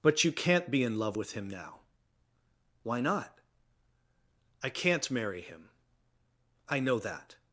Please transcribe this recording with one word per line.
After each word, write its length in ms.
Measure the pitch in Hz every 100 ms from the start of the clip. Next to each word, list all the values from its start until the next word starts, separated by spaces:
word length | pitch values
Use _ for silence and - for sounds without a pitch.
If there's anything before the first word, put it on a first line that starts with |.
"But 220 | 156 151
you 80 | 170
can't 400 | - 175 175 170
be 120 | 135
in 140 | 123 107
love 200 | 107
with 180 | 101 98
him 160 | 110 98
now." 320 | 92 - - _ _ _ _ _ _ _ _ _ _
"Why 180 | 113 120
not? 380 | 139 196 - - _ _ _ _ _ _ _ _ _ _ _ _
I 60 | 139
can't 400 | - 180 165 -
marry 300 | 127 107 90
him. 280 | 82 82 82 _ _ _ _ _ _ _ _ _ -
I 100 | 143
know 200 | 131 120
that. 380 | 107 76 - - _